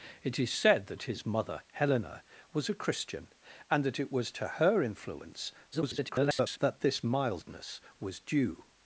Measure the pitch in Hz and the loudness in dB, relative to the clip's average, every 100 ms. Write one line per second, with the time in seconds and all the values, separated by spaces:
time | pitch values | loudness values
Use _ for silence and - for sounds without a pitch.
0 | - - 143 123 123 - 214 147 98 - | -20 -6 -4 0 -2 4 6 6 2 -8
1 | - 101 117 110 101 80 - - 147 127 | -6 -4 -2 -2 -2 -6 -10 0 2 2
2 | 82 - - - - 156 143 - - - | 0 -12 -16 -20 -6 -4 -2 -2 -2 -2
3 | - 73 - _ - - - 151 135 123 | -6 -10 -12 _ -20 -20 0 2 2 -2
4 | 135 131 113 - 104 - 165 220 123 101 | -2 0 -2 -4 -6 2 4 4 0 -2
5 | - 73 80 - - - - - 147 - | -8 -10 -12 -12 -12 -12 -8 -4 -2 -2
6 | 131 - 143 - 123 - 139 - 143 - | -2 2 2 4 0 2 0 2 0 2
7 | 117 135 131 87 - 80 - - - - | 0 2 0 -2 -8 -14 -12 -14 -18 -8
8 | 98 92 - 147 117 - - _ | -8 -8 -2 2 2 -2 -16 _